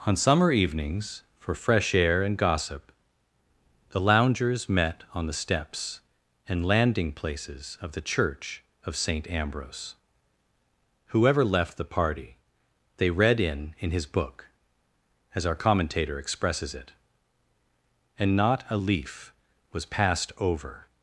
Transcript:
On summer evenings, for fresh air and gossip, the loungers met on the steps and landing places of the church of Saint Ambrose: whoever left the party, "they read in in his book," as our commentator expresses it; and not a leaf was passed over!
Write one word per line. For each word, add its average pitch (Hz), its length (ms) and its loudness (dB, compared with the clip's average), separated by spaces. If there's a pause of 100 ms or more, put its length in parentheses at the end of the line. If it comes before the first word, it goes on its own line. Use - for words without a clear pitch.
On 101 120 2
summer 165 360 4
evenings, 87 680 -2 (160)
for - 160 -6
fresh - 400 2
air 87 300 4
and 101 120 0
gossip, 80 560 -2 (1000)
the 98 80 -2
loungers 120 680 2
met 85 360 0 (100)
on 82 140 -4
the 78 120 -6
steps - 600 -6 (500)
and 87 160 -2
landing 101 460 2
places 71 720 -10
of 85 80 -10
the 95 100 -8
church - 640 -4 (200)
of 85 120 -8
Saint 78 340 -4
Ambrose: 73 640 -8 (1160)
whoever 131 360 4
left 92 320 0
the 80 80 -4
party, - 520 -2 (600)
"they 90 140 2
read 110 280 4
in 78 380 -4
in 87 140 -4
his 87 160 -2
book," - 400 -4 (880)
as 87 100 -4
our 85 80 0
commentator 80 640 0
expresses 80 560 -4
it; - 200 -16 (1200)
and 98 180 4
not 110 360 4
a 110 60 0
leaf 95 580 -2 (400)
was - 120 -6
passed - 520 0
over! 87 500 -4 (160)